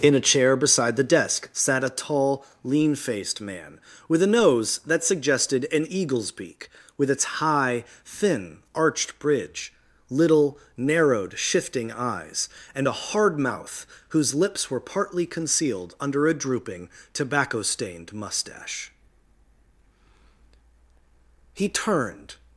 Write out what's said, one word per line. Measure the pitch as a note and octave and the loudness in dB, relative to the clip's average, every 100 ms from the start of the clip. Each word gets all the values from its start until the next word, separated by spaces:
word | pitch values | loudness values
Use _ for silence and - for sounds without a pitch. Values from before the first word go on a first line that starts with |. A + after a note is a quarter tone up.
In | D3 | 6
a | C#3 | 6
chair | - C#3 C3 | 4 4 4
beside | C3 C#3+ D3+ A#2+ | 4 4 4 2
the | A#2 | 0
desk | C3 D#3+ G#2 - - | 4 4 4 -4 -6
sat | - - C3 | -2 0 0
a | B2+ | -2
tall, | - - D3 C#3 C#3 - _ | -6 -4 0 0 -2 -6 _
lean | B2+ D3 D3+ | -2 2 2
faced | C#3 - G#2+ F2+ - | 0 -4 -4 -6 -8
man, | G#2 F#2 D2+ D#2 - - - | -8 -12 -14 -20 -20 -20 0
with | D#3+ | 2
a | G3 | 4
nose | A#3 G3 A#2+ G#2+ - | 6 6 6 0 -4
that | - E3 | -2 0
suggested | - F#3 C3+ C3 - C3 C#3+ | 0 0 2 0 2 0 0
an | D#3 D#3+ | -2 -2
eagle's | F#3 E3 B2+ G#2 | -4 -2 -2 -4
beak, | - E2+ - - - - - | -10 -16 -16 -20 -20 -20 -2
with | C#3 | 0
its | C3+ - | 0 -2
high, | - D#3 D3 B2+ B2 - - | -2 2 2 2 -2 -6 -20
thin, | - - G3+ C3 F2+ D2 _ | -20 -2 0 0 -4 -16 _
arched | - D#3+ - - - | 0 0 0 -6 -4
bridge, | D3 C3+ E2+ - - _ _ _ _ | 0 0 -2 -12 -14 _ _ _ _
little, | C3 E3 D#3 C#3+ C#3 - - | 2 4 6 4 -2 -20 -4
narrowed, | C3 E3 D3+ A#2 F#2 - | 0 4 4 2 -2 -6
shifting | - F#3 - C3 A2+ | -2 -2 -2 -6 -6
eyes, | A2+ B2 F#2+ D#2 - - - - | -6 -6 -6 -8 -8 -8 -10 -14
and | - C3+ | -2 -2
a | A2+ - | -2 -4
hard | G#3+ G#3 D3+ | 2 2 2
mouth | C3 G2+ - - - - _ | -2 -2 -10 -14 -16 -20 _
whose | D#3+ C3 C3+ | 0 0 0
lips | G3 - - | 0 -2 -6
were | B2+ | -6
partly | - G3 G3 F3 E3+ | -4 -4 -2 -2 -4
concealed | E3+ D#3 - D3+ G2 F2+ - | -4 -2 0 0 -2 -8 -6
under | C#3+ C#3 D#3 | -2 2 2
a | |
drooping, | D#3 C#3 B2 - F2 F2+ - - | 2 -2 -4 -4 -12 -14 -20 -14
tobacco | - C3+ - - A2+ | -6 -2 0 0 -2
stained | G2+ - G#2+ E2+ E2 | -4 -4 -8 -10 -14
mustache. | G#2 G2+ - - - - - - _ _ _ _ _ _ _ _ _ _ _ _ _ _ _ _ _ _ _ _ _ _ _ _ _ _ - | -12 -6 -6 -8 -12 -12 -12 -12 _ _ _ _ _ _ _ _ _ _ _ _ _ _ _ _ _ _ _ _ _ _ _ _ _ _ -4
He | G3 | -2
turned | - - F3+ A2 E2 - - _ | 0 0 0 0 -8 -20 -20 _